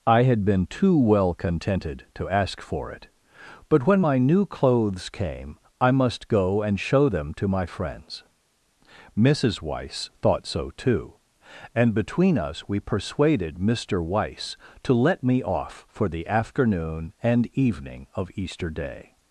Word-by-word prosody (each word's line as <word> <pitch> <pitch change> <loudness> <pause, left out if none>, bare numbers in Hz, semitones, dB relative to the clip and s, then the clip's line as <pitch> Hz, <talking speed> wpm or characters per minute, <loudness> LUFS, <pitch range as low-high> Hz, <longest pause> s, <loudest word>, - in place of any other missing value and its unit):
I 115 +1 +7
had 125 -5 +3
been 95 -2 +2
too 190 - +3
well 105 - +4
contented 85 -1 -4
to - - -7
ask 100 0 0
for - - -7
it. - - -17 0.6
But 155 - +4
when 195 0 +6
my 150 -8 +3
new 165 +11 +4
clothes 115 - +1
came 70 +5 -8 0.2
I 125 0 +6
must 130 -2 +1
go 100 -1 +2
and 105 -2 -1
show 140 +8 +4
them 75 - -4
to 100 - -3
my 95 -2 0
friends. - - -9 0.9
Missus 130 -1 +3
Weiss - - -7
thought - - +2
so, - - -5
too; - - -1 0.6
and 115 -2 +3
between 170 - +2
us - - -7
we 100 -1 -1
persuaded 100 - 0
Mister 110 -1 -1
Weiss 95 +5 -3 0.3
to 135 - +3
let 145 +5 +2
me 125 +1 +3
off - - -5
for - - -3
the 80 +1 -8
afternoon 100 - -1
and 120 0 +2
evening 70 - -2
of 95 -2 -6
Easter 90 -3 -6
Day. 80 - -10
105 Hz, 150 wpm, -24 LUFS, 90-130 Hz, 0.9 s, I